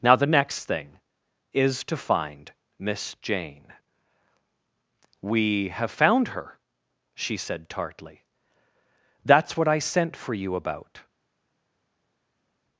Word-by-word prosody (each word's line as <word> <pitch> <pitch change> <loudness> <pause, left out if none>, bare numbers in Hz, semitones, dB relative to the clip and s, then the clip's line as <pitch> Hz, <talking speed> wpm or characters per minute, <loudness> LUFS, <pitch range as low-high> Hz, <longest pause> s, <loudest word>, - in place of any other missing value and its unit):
Now, 125 +1 +10
the 140 +2 +1
next 145 -2 +2
thing 70 -2 -5 0.5
is 135 -1 +2
to 165 - -4
find 75 - -3 0.3
Miss 105 +1 -4
Jane." 70 -1 -5 1.5
"We 105 -1 +1
have 110 +6 -4
found 250 +1 +5
her," - - -10 0.6
she - - -4
said 80 -1 -7
tartly. - - -9 1.0
"That's 145 +3 +6
what 165 -1 +1
I 155 0 +5
sent 170 +2 0
for 125 - -6
you 95 -3 -4
about." 90 - -7
115 Hz, 110 wpm, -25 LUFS, 90-145 Hz, 1.5 s, Now